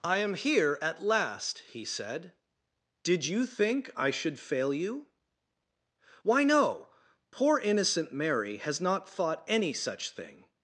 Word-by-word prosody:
"I 180 +3 +2
am 205 0 0
here 185 - +2
at 160 +1 -3
last," 220 - 0
he - - -11
said. - - -6 0.7
"Did 175 -4 +2
you 210 - +1
think 250 +2 0
I 135 +1 +2
should 140 +1 -3
fail 135 +3 -1
you?" 220 - -5 1.2
Why, 275 +6 +5
no, 300 +13 +4 0.4
poor 295 +3 +3
innocent 205 - +2
Mary 135 -8 -1
has 150 - -3
not 190 +1 0
thought 180 -5 -3
any 215 -9 +2
such - - -4
thing. - - -15
195 Hz, 140 wpm, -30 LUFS, 155-250 Hz, 1.2 s, Why